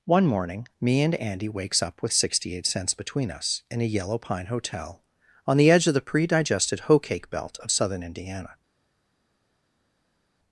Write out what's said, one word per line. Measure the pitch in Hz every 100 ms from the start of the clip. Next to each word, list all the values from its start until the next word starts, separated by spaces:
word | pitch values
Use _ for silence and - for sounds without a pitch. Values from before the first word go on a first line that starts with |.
"One | - 180
morning | 180 101 87 95 120 _
me | 123 131
and | 151 170
Andy | 110 95 107
wakes | 104 95 -
up | 85 -
with | 113
sixty | - 92 - 87 90
eight | -
cents | - 92
between | - - 143 117
us | 95 - - _
in | 117
a | 117
yellow | 104 92 117
pine | - 92 92
hotel | 120 - 95 78 - _ _ _ _ -
on | 139
the | 151
edge | 175 165
of |
the | 135
pre | - 151 165
digested | 160 151 98 - 98
hoe | - 151
cake | - 90 -
belt | 82 - -
of | -
Southern | - 104 92
Indiana. | 85 82 92 95 85 - _ _ _ _ _ _ _ _ _ _ _ _ _ _ _ _ _ _ _